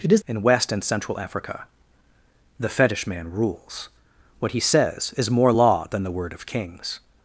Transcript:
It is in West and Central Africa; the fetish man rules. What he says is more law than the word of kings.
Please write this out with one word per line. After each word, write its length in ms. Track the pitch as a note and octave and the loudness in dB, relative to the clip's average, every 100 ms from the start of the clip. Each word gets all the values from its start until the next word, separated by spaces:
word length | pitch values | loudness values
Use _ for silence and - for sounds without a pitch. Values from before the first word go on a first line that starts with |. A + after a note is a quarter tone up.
It 100 | E3 | 4
is 100 | G#3+ - | 4 2
in 160 | A2 | 0
West 300 | A2 B2 - | 2 2 2
and 100 | G#2 | -4
Central 380 | - G#2+ - G2+ | -2 -4 -4 -8
Africa; 460 | G2+ G2 - - - _ _ _ _ _ _ _ _ _ | -6 -8 -8 -14 -14 _ _ _ _ _ _ _ _ _
the 120 | A2+ | -4
fetish 360 | - B2+ G#2 - | 2 2 2 -6
man 240 | F2+ E2 | -8 -8
rules. 600 | F#2+ A2+ E2+ - - - _ _ _ _ _ | -2 -2 -2 -12 -16 -16 _ _ _ _ _
What 120 | A2 | -4
he 80 | B2 | -2
says 540 | - D#3 G#2 - - - | 2 4 2 -2 -8 -4
is 120 | A2+ | 0
more 220 | A#2+ B2+ | 4 4
law 380 | A2+ A#2+ F2 D#2+ | 6 6 4 0
than 140 | G2+ | -4
the 100 | F#2+ | -4
word 200 | F2+ F2 | -4 -6
of 120 | D#2 - | -10 -8
kings. 540 | B2 F2+ E2+ - - _ _ | -8 -8 -12 -12 -14 _ _